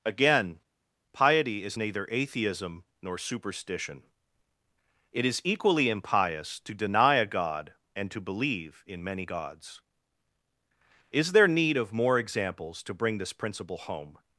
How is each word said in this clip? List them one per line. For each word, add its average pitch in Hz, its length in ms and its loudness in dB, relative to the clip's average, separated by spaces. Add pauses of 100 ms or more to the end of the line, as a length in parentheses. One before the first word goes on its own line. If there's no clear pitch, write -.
Again, 113 560 4 (540)
piety 135 520 2
is 101 120 -8
neither 104 360 -4
atheism 101 720 -2 (180)
nor 90 160 -8
superstition; 90 840 -8 (1080)
it 123 140 0
is 127 180 0
equally 175 460 2
impious 95 720 0
to - 160 -10
deny 107 400 4
a 117 100 2
God 80 480 -4 (220)
and 98 160 -6
to 110 100 -8
believe 95 640 -6
in 87 180 -12
many 95 220 -6
gods. 82 580 -10 (1300)
Is 160 180 0
there 208 160 8
need 160 300 4
of 107 160 0
more 120 260 4
examples 92 640 -4
to 104 100 -10
bring 110 260 0
this 95 120 -6
principle 95 460 -8
home 76 420 -10 (200)